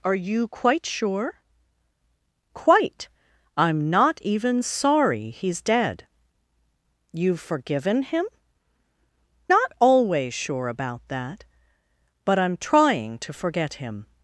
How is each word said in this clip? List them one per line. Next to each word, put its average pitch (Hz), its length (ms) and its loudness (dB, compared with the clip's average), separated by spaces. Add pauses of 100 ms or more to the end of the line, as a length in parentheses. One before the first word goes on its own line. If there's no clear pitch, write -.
"Are 190 120 0
you 208 320 -2
quite 254 360 2
sure?" 208 600 -6 (1120)
"Quite. - 520 2 (480)
I'm 156 360 0
not 214 320 2
even 240 400 -2
sorry 233 680 0
he's 170 320 -6
dead." 214 460 -2 (1040)
"You've 170 260 -2
forgiven 156 640 -4
him?" 330 240 -4 (1200)
"Not 240 300 4
always 208 560 4
sure 127 360 -4
about 120 400 -8
that. 135 340 -8 (840)
But 190 140 2
I'm 180 180 0
trying 165 600 2
to - 140 -12
forget 165 400 -4
him." 113 340 -10 (160)